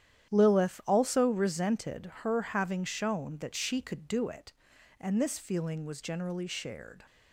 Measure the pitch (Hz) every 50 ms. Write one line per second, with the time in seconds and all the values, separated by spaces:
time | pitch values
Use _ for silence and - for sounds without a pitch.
0 | _ _ _ _ _ _ 208 202 208 214 202 190 180 185 - - - - 196 214
1 | 254 - - 262 247 247 226 190 196 196 160 165 180 196 226 - - 151 - -
2 | - 180 - - - 220 226 233 214 - - 208 190 180 190 185 185 - - -
3 | 208 214 220 170 139 - 156 151 160 131 - - - - 254 262 - - - 139
4 | 156 - 208 240 240 - - - _ - _ _ _ _ _ _ - _ _ _
5 | - 190 196 220 285 320 - - - - 190 175 160 160 160 160 151 151 151 143
6 | - - 165 170 180 180 175 180 180 180 - - - 139 107 73 60 57 - -
7 | - _ _ _ _ _